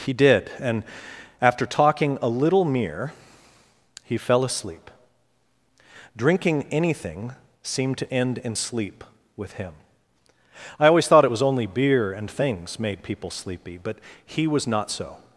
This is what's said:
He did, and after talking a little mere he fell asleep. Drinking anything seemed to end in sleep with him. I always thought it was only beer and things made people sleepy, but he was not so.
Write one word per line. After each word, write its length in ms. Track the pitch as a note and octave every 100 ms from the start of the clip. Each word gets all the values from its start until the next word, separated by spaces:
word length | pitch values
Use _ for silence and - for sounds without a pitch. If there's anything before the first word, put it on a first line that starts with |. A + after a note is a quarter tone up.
He 80 | -
did, 380 | B2+ C#3 G#2+ - -
and 240 | C3 A2+ - - - - - _
after 240 | B2 -
talking 520 | A#2+ - D3+ D3+ D3+ C3+
a 80 | B2
little 360 | A#2+ D#3 F#3+
mere 480 | E3 C3 F#2+ D#2 C#3 - - - _ _ _ _ _ -
he 140 | _ A2+
fell 260 | - B2
asleep. 480 | B2+ - G2+ E2 - - _ _ _ _ _ _ _ _ _ - - A2
Drinking 480 | C3 F3+ F3 D3+ -
anything 600 | D3 E3+ D3 F2+ D#2+ A#2+ C3 _ _
seemed 340 | - - C3 B2+
to 140 | -
end 240 | B2+ B2+ A2+
in 160 | B2
sleep 500 | G#2+ - A#2+ G2 - - _ _ -
with 160 | G2
him. 220 | - F#2 D2+ _ _ _ _ _ _ _ - - -
I 100 | D3+
always 180 | E3 -
thought 160 | D#3+
it 60 | C3+
was 140 | A#2
only 240 | C3+ C3 G#2
beer 460 | F#2 C#3 C3+ G2+
and 180 | G2 G#2
things 500 | - C#3+ F#2+ F2 -
made 220 | G#2+ F#2+
people 280 | - G2+ F2+
sleepy, 480 | - G2+ F2+ - F2
but 200 | G#2 G#2+ - -
he 220 | _ - D#3
was 200 | D3 A#2+
not 240 | G#2+ G2+
so. 280 | - E2 - _